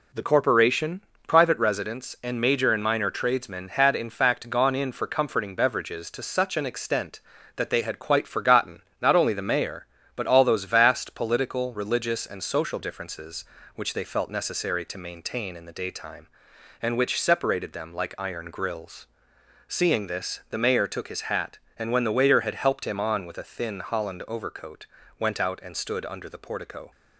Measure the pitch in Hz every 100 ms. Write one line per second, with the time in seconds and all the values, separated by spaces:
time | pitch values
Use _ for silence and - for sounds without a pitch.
0 | _ 110 - 147 143 117 117 - 156 185
1 | _ _ - 160 170 147 110 101 101 120
2 | - - 123 123 123 139 127 110 107 113
3 | 101 - 131 127 - 92 95 - 139 113
4 | 117 - 127 123 120 120 131 131 139 -
5 | 107 - 147 120 101 95 123 107 82 85
6 | 85 - - - 190 160 139 - - 135
7 | 90 - _ - - - 120 120 110 104
8 | - 143 - 110 107 123 - 85 _ _
9 | 127 175 139 101 98 147 95 82 - _
10 | _ - 120 131 123 110 95 117 120 123
11 | - - 113 123 127 127 127 107 104 120
12 | 117 113 - 98 - 143 160 98 90 -
13 | 85 - 80 85 - - - - 104 107
14 | 92 110 92 104 - 92 101 90 85 95
15 | 87 87 - 123 98 87 85 85 92 -
16 | 78 80 90 _ _ - - - 117 120
17 | 123 - - - 120 95 87 85 82 87
18 | 92 - 95 85 85 85 92 85 82 -
19 | - _ _ _ _ _ _ - 175 120
20 | 98 90 - - _ 113 120 127 101 -
21 | - 95 - 101 85 - _ - 113 123
22 | 117 113 139 127 107 - 135 131 120 98
23 | 107 107 87 85 - - 117 98 - 113
24 | 104 90 - 113 98 - 80 76 - -
25 | - _ 110 104 92 92 95 - - 98
26 | 87 95 85 - - 104 87 - 76 _
27 | _